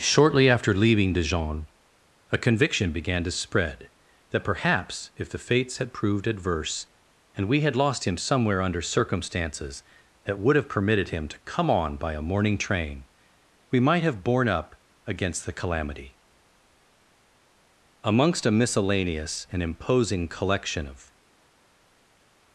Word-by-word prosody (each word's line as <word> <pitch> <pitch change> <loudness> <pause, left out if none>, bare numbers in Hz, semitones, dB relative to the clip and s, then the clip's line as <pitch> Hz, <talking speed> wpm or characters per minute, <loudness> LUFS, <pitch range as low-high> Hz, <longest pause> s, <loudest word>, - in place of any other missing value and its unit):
Shortly 140 -2 +7
after 120 -3 +4
leaving 105 -2 +4
Dijon 80 -3 -2 0.6
a - - +3
conviction 120 - +2
began 85 +2 -2
to 90 - -4
spread - - -2 0.4
that - - -1
perhaps - - -1
if - - -9
the - - -8
fates 125 +1 0
had 130 -1 -5
proved 100 -2 -2
adverse, 90 -8 -3 0.5
and 100 -1 -3
we 145 +4 +3
had 150 -4 +1
lost 140 -1 +1
him 90 -4 -1
somewhere 105 - +1
under 90 -2 -2
circumstances 80 -3 -3 0.4
that 100 -1 -4
would 135 +9 +4
have 145 - +1
permitted 100 -3 +1
him 80 -4 -5
to 80 - -13
come - - -2
on 75 -2 +1
by 80 +1 -5
a 75 - -7
morning 100 +5 +1
train, 80 -9 -3 0.7
we 130 - +4
might 160 +7 +4
have 140 - -1
borne 125 +1 +2
up 105 - -2 0.3
against - - -4
the - - -7
calamity. 75 -5 -6 1.9
Amongst 130 +9 +3
a 120 - +4
miscellaneous 95 -9 0
and 90 -2 -3
imposing 90 +2 0
collection 95 -4 -2
of 70 -1 -20
100 Hz, 140 wpm, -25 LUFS, 85-120 Hz, 1.9 s, Shortly